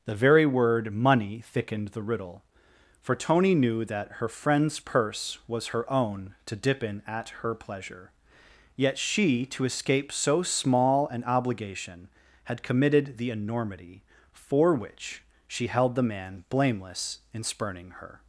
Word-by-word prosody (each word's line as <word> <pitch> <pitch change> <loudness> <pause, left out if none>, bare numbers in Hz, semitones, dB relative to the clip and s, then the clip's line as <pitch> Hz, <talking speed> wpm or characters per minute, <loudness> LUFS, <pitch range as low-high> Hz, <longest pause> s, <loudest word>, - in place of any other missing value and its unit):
The 110 - -4
very 150 +8 +8
word 115 -5 +2
Money 115 -2 +3
thickened 110 -5 -5
the 110 +3 -9
riddle: 100 -5 -6 0.6
for 130 - 0
Tony 170 +9 +4
knew 115 -7 +2
that 105 -2 -7
her 115 - -4
friend's 150 +4 +1
purse 110 -6 -2
was 115 -1 -5
her 115 +2 -4
own 100 -7 -2
to 115 - -7
dip 135 +5 0
in 105 -2 -6
at 110 +1 -7
her 115 -1 -2
pleasure; 95 -4 -13 0.7
yet 135 0 +1
she, 130 - +2
to 130 -1 -3
escape 135 +2 0
so 150 +4 +2
small 135 -3 +3
an 120 -1 -6
obligation, 110 -7 -3 0.4
had 120 0 -7
committed 140 0 +3
the 120 +1 -3
enormity 105 -5 -7 0.3
for 160 +5 +3
which 140 - -8 0.2
she 120 - -4
held 125 +1 +1
the 125 -3 +2
man 95 -3 -10
blameless 110 -9 -1 0.2
in 110 0 -9
spurning 90 -5 -5
her. - - -16
120 Hz, 150 wpm, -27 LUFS, 105-135 Hz, 0.7 s, very